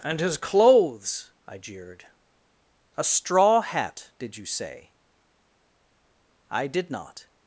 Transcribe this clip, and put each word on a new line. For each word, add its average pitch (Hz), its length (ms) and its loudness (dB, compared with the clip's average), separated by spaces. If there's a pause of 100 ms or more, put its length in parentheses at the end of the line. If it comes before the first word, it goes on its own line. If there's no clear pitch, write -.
"And 156 160 -6
his 165 180 -2
clothes!" 196 960 4 (140)
I 98 120 -16
jeered. 92 480 -16 (880)
"A 156 80 -4
straw 202 580 2
hat, 143 560 -8
did 117 180 -12
you 101 100 -16
say?" 67 460 -12 (1600)
"I 127 160 -4
did 175 240 -6
not. 95 380 -12 (180)